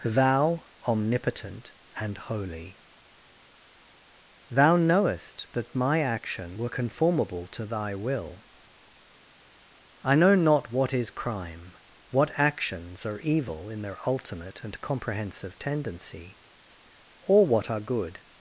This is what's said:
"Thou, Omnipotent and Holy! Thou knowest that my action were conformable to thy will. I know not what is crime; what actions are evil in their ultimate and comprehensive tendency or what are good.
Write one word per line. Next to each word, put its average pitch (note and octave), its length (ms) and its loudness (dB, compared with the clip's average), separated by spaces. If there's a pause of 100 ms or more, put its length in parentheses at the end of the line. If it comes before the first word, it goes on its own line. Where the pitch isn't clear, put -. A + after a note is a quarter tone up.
"Thou, C3+ 600 2 (220)
Omnipotent A2 840 -2 (220)
and G#2 220 -6
Holy! F2+ 640 -6 (1700)
Thou C#3+ 260 6
knowest E3 800 2
that - 220 -6
my C#3 260 2
action G#2+ 580 -6
were A#2 120 -4
conformable A#2+ 800 0
to - 180 -10
thy G#2 300 -4
will. G2 480 -6 (1600)
I C#3 120 6
know F3+ 200 8
not D3+ 360 4
what B2+ 220 0
is A#2+ 160 0
crime; F2 640 -8 (380)
what C#3+ 280 4
actions F2+ 680 -2
are G#2 160 -4
evil A2 480 -2
in G#2+ 120 -8
their G2+ 240 -8
ultimate F#2+ 580 -6
and G#2 180 -10
comprehensive G#2 760 -6
tendency G2 840 -6 (840)
or G3+ 220 6
what A#2+ 260 2
are G#2+ 100 -2
good. G#2+ 380 -4 (220)